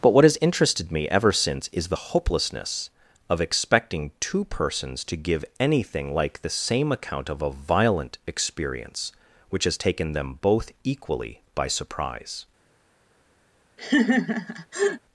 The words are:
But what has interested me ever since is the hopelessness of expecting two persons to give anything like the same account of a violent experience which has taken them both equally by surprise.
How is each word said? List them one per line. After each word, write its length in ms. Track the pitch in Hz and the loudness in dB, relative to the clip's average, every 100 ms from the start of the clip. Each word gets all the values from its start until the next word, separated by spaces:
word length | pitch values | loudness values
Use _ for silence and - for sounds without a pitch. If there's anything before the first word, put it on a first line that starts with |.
But 120 | 127 | 8
what 120 | 120 | 8
has 120 | 151 - | 8 6
interested 500 | 160 - - - 82 | 0 2 0 0 -2
me 160 | 80 76 | -2 2
ever 220 | 98 104 | 4 4
since 380 | - 78 69 - | 4 -2 -4 -4
is 160 | 87 85 | -6 -2
the 80 | |
hopelessness 960 | 87 - 175 - 80 - - 50 - - _ _ _ _ | -4 0 0 2 0 -2 -6 -8 -8 -10 _ _ _ _
of 120 | 85 | 0
expecting 720 | 82 - - 113 - 82 73 _ | 0 -2 2 2 2 -6 -6 _
two 240 | - 190 | -4 -4
persons 600 | 202 - 73 - 65 65 | -4 -2 -2 -2 -8 -10
to 120 | - 82 | -8 -6
give 280 | 78 80 76 _ | -2 -2 -2 _
anything 560 | 135 151 101 78 69 | 2 2 0 -6 -2
like 260 | 76 73 - | 0 0 -2
the 80 | 80 | -8
same 440 | - - 123 147 | -6 -2 0 0
account 360 | 131 - 69 69 | -2 -4 -8 -6
of 140 | 71 | -4
a 80 | 73 | -4
violent 680 | 67 69 85 113 90 71 - - | -6 2 4 6 2 -2 -10 -10
experience 840 | - - - 71 64 - - - _ _ _ _ | -6 -6 -4 -6 -6 -10 -10 -12 _ _ _ _
which 140 | 92 | -2
has 120 | 90 - | -2 0
taken 360 | 95 85 80 | -2 0 -2
them 260 | 76 69 65 | -2 -4 0
both 320 | 98 110 - _ | 2 2 0 _
equally 560 | 127 139 - 67 57 - _ | -6 -4 -4 -6 -6 -14 _
by 120 | - 67 | -4 -2
surprise. 800 | - - - 69 58 - - - _ _ _ _ _ _ _ _ _ _ _ _ - - 294 226 254 175 220 - - - - 403 302 _ | -4 -6 -6 -6 -8 -14 -16 -16 _ _ _ _ _ _ _ _ _ _ _ _ -18 0 2 4 2 0 -6 -8 -16 -14 -2 -2 -2 _